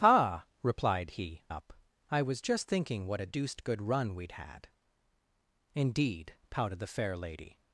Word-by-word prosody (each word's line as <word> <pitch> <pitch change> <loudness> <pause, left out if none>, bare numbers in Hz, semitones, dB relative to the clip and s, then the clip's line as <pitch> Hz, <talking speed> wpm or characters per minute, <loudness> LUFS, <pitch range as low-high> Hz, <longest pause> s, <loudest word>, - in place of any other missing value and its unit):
'Ah!' 240 +4 +9 0.2
replied 95 - +2
he, 80 0 -7
up; - - -10 0.4
'I 145 -1 +5
was 135 -2 0
just 240 -2 +2
thinking 125 - 0
what 105 0 -1
a - - -3
deuced 140 +6 -3
good 115 -4 -1
run 120 -2 +1
we'd 90 -1 -9
had.' - - -13 1.1
'Indeed!' 130 - +1 0.2
pouted 95 -4 -1
the - - -4
fair 100 -5 -2
lady. 85 -3 -10
110 Hz, 155 wpm, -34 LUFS, 90-140 Hz, 1.1 s, Ah